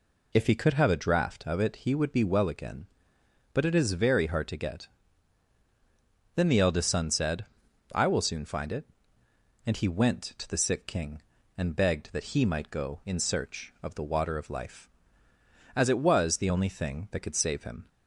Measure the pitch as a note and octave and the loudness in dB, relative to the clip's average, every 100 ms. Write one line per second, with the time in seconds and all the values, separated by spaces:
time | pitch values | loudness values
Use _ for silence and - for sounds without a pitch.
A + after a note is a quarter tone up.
0 | _ _ _ A2 - A2 D#3 C#3 C3 D#2+ | _ _ _ 2 4 2 2 4 4 4
1 | - E2+ C2 - - E2+ G#2+ - A#2+ C#3+ | 4 2 2 -6 -4 0 0 -2 -2 0
2 | D3 B2+ G2+ G2 F#2 D2+ A#1+ B1+ - _ | 0 2 2 2 2 -2 -10 -12 -16 _
3 | _ _ _ _ _ - D#3+ E3+ A#2+ F2 | _ _ _ _ _ -2 2 2 2 2
4 | A#2 B2 D#2 E2 D#2 D#2 D2+ - - _ | 2 4 2 -2 -4 -6 -6 -8 -18 _
5 | _ _ _ _ _ _ _ _ _ _ | _ _ _ _ _ _ _ _ _ _
6 | _ _ _ - F3 A#2 F#2 E2+ - F2+ | _ _ _ 0 4 6 6 4 0 0
7 | D#2+ - D#2 E2+ G#2 _ _ _ _ - | 0 -2 -2 -2 -8 _ _ _ _ 0
8 | D3+ D3+ - D#2+ D2 D#2 D2+ A#2 - _ | 2 2 0 -6 -6 -6 -6 -8 -10 _
9 | _ _ _ _ _ _ - A2 G2+ E2+ | _ _ _ _ _ _ -6 -2 -2 2
10 | A#2+ - - - - F2+ - F#2 - F#2+ | 0 0 -10 -14 -8 -4 -2 -4 -4 -6
11 | D2 D2+ _ _ _ - F2+ D2+ F#2+ D#2+ | -6 -10 _ _ _ -4 -2 2 2 2
12 | - D#2 - D3 A#2 D#2 D2+ D#2+ C2+ D2 | -4 -8 -4 0 0 0 -4 -6 -6 -8
13 | - F2+ - E2 - - - _ D#2+ - | -6 -4 -2 -2 -4 -12 -16 _ -12 -8
14 | D2 D#2+ D#2+ D#2 - C2+ B1 - - _ | -2 -2 0 -4 -6 -10 -10 -16 -20 _
15 | _ _ _ _ _ _ - - B2+ B2 | _ _ _ _ _ _ -10 -2 0 2
16 | D#3+ C3+ E2 - F#2+ F2+ F#2+ - D2+ C#2+ | 4 4 2 0 0 2 0 -2 -6 -6
17 | G#2 - - - E2 C#2+ - A#1+ - _ | -8 -8 -6 -2 -2 -4 -8 -14 -18 _